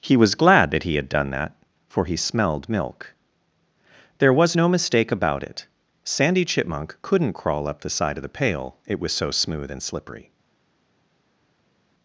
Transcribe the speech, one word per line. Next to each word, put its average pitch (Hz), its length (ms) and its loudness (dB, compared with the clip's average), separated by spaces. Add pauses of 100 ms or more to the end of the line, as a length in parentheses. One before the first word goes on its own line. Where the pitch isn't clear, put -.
He 135 160 4
was 107 180 6
glad 156 360 6
that - 120 0
he 82 120 -2
had 71 120 -2
done 71 220 0
that, 67 240 -6 (340)
for - 180 -2
he 85 120 -4
smelled 82 500 -2
milk. 90 460 -6 (1040)
There 135 160 6
was 170 240 4
no 170 140 4
mistake 123 420 2
about 78 320 -2
it. - 240 -14 (380)
Sandy 175 400 0
Chipmunk 80 560 -4
couldn't 170 320 0
crawl 76 340 -2
up 71 140 -8
the 78 80 -8
side 73 280 -4
of 69 60 -10
the 69 60 -10
pail, 76 480 -4 (100)
it 101 120 -4
was 82 140 -4
so - 160 -4
smooth 71 400 -4
and 67 140 -12
slippery. - 480 -12 (1700)